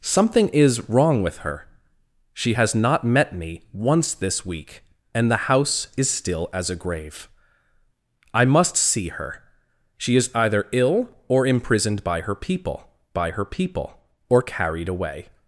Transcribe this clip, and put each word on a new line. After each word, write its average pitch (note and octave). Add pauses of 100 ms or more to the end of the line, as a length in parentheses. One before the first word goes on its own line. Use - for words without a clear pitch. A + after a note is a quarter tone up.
Something A3
is C#3
wrong C3
with F2
her. D2 (680)
She A2+
has A2
not A#2
met A#2+
me E2 (100)
once C#3
this -
week, E2 (320)
and A#2
the A2+
house C3+ (100)
is C3+
still E2
as F#2
a F2+
grave. D#2+ (1040)
I A#2+
must D#3
see F2
her. - (560)
She B2
is A#2+
either G#2+
ill D#3 (180)
or B2+
imprisoned A2
by E2+
her G2+
people - (220)
by E2
her G#2
people, - (300)
or B2
carried E2
away. F2 (180)